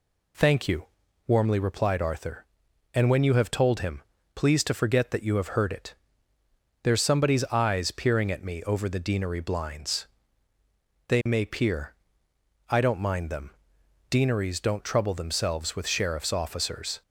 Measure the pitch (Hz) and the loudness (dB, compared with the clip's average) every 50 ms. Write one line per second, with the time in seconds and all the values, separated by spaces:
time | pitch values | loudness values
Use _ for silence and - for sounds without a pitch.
0 | _ _ _ _ _ _ _ - - 147 147 131 - - 87 76 - _ _ _ | _ _ _ _ _ _ _ 2 4 4 4 4 2 -2 -2 -2 -4 _ _ _
1 | _ _ _ _ _ - 117 113 110 110 107 101 98 98 - - 110 104 95 90 | _ _ _ _ _ 2 4 4 4 4 2 2 0 -2 0 0 0 0 2 0
2 | 85 82 80 - - 82 - - _ _ _ _ _ _ _ _ _ _ - 127 | 0 -2 -4 -4 -8 -10 -12 -12 _ _ _ _ _ _ _ _ _ _ 0 2
3 | 120 123 127 135 139 139 127 123 113 - - - 131 127 120 - 92 87 73 69 | 4 4 4 4 4 4 4 2 2 0 2 2 2 2 2 0 -2 -6 -6 -8
4 | _ _ _ _ _ _ _ - - 139 151 147 - - 131 - 127 113 127 127 | _ _ _ _ _ _ _ 0 2 2 4 2 2 -2 -2 0 0 2 2 2
5 | 120 _ - 107 - 107 104 101 92 - - 113 107 92 95 - _ - - _ | 2 _ -4 -4 0 0 0 0 0 0 0 0 0 0 -2 -8 _ -18 -20 _
6 | _ _ _ _ _ _ _ _ _ _ _ _ _ _ _ _ - 123 117 110 | _ _ _ _ _ _ _ _ _ _ _ _ _ _ _ _ 2 2 2 2
7 | - - 147 143 143 143 139 127 120 - 120 117 117 110 98 92 90 - - - | 4 2 2 4 4 4 2 2 2 0 0 2 2 2 2 0 -2 -4 -6 0
8 | - 127 117 110 107 98 90 - 92 92 87 82 - 104 104 98 104 98 90 95 | 0 2 2 2 2 0 -2 -4 -6 -8 -8 -6 -2 -2 -2 0 -2 -2 -4 -2
9 | 85 104 98 98 95 87 87 87 82 - 90 85 80 76 73 76 76 - - - | -2 0 -2 0 -2 -2 -4 -4 -2 -2 -2 -2 -4 -6 -10 -10 -6 -6 -6 -6
10 | - _ _ _ _ _ _ _ _ _ _ _ _ _ _ _ _ _ _ _ | -8 _ _ _ _ _ _ _ _ _ _ _ _ _ _ _ _ _ _ _
11 | _ - 123 120 - 117 117 110 104 - - - 127 107 90 76 73 - _ _ | _ 0 0 0 2 2 0 0 -2 -4 -2 -2 -2 -2 -2 -4 -8 -12 _ _
12 | _ _ _ _ _ _ _ _ _ _ _ _ _ _ 117 120 120 127 113 87 | _ _ _ _ _ _ _ _ _ _ _ _ _ _ 0 2 2 2 0 0
13 | 101 98 95 90 85 80 82 73 69 71 _ _ _ _ _ _ _ _ _ _ | -2 -2 -2 -2 -4 -6 -8 -8 -10 -14 _ _ _ _ _ _ _ _ _ _
14 | _ _ - 127 131 131 120 104 98 92 87 - - 110 104 104 - - - 120 | _ _ 0 2 2 2 0 0 -2 -4 -4 -2 -2 -2 -2 -2 -6 0 0 0
15 | 104 104 92 90 85 82 - - - 90 82 80 80 - - 98 87 - - - | 0 0 -4 -4 -6 -4 -4 -2 -2 -2 -2 -4 -6 -6 -8 -6 -4 -4 -2 -2
16 | 101 87 82 76 - - 104 90 82 - - 87 - - 82 - - - - - | -2 -2 -2 -4 -4 -2 -2 -2 -2 -2 -4 -6 -6 -6 -6 -10 -10 -10 -10 -10
17 | _ _ | _ _